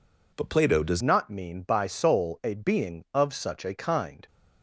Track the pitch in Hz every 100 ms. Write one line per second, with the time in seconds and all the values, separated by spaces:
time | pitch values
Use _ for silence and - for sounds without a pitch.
0 | _ _ _ - - 160 156 78 78 87
1 | 123 196 - 101 87 90 92 110 98 -
2 | 165 117 85 82 120 104 139 214 98 82
3 | - 139 143 - 92 78 95 98 - 160
4 | 82 - - _ _ _